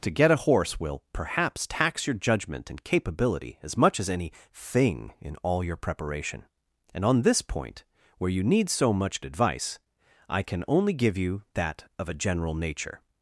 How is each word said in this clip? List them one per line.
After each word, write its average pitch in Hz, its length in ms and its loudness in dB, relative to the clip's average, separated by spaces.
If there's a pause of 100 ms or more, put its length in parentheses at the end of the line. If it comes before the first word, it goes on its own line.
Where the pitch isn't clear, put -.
To - 80 -2
get 139 220 6
a 151 160 4
horse 110 320 4
will 73 240 -4 (100)
perhaps - 540 -2
tax - 400 0
your 135 80 0
judgment 92 560 0
and 62 120 -12
capability 85 760 -2
as 76 160 -6
much 165 220 4
as 92 100 -2
any 90 220 -4 (200)
thing 85 720 0
in 73 160 -8
all 90 260 0
your 85 120 -4
preparation; 76 720 -6 (460)
and 92 140 -4
on 123 160 6
this 233 220 2
point, - 400 -8 (340)
where 92 140 0
you 92 120 0
need 185 260 4
so 120 240 2
much 95 300 -2
advice, 71 560 -2 (480)
I 92 140 -2
can 87 260 -4
only 196 240 4
give 117 240 2
you 95 280 -2 (100)
that 82 320 -4 (120)
of 82 120 -6
a 82 40 -6
general 82 400 -2
nature. 80 460 -6 (220)